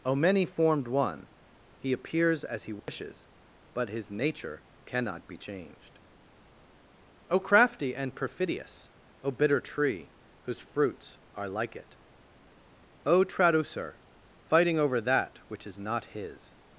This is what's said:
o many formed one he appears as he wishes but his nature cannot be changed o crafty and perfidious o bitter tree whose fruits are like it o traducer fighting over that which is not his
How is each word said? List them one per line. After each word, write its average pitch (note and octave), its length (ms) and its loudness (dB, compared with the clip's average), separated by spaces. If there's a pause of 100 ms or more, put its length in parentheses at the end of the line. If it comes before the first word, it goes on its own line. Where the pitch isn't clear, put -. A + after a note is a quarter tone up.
o C3 120 2
many F3+ 300 4
formed D#3 420 2
one A#2 420 -2 (480)
he C3+ 160 -2
appears E3 500 0
as A2+ 200 -8
he G#2+ 100 -8
wishes - 540 -12 (480)
but A#2+ 140 -2
his G#2+ 220 -8
nature G#2 520 -4 (220)
cannot G#2+ 420 -4
be F2 100 -12
changed - 640 -14 (1300)
o F3+ 100 2
crafty F#3 560 4
and C3 220 -6
perfidious - 760 -6 (320)
o C#3 80 -2
bitter C#3+ 300 2
tree A2 520 -4 (300)
whose - 200 -6
fruits - 560 -2 (160)
are G2+ 160 -6
like A2 260 -4
it - 220 -18 (1040)
o F#3 220 4
traducer D#3 720 0 (400)
fighting E3 400 4
over B2+ 220 2
that A#2+ 460 0
which - 180 -10
is G2 120 -12
not A2 280 -4
his E2+ 500 -12 (220)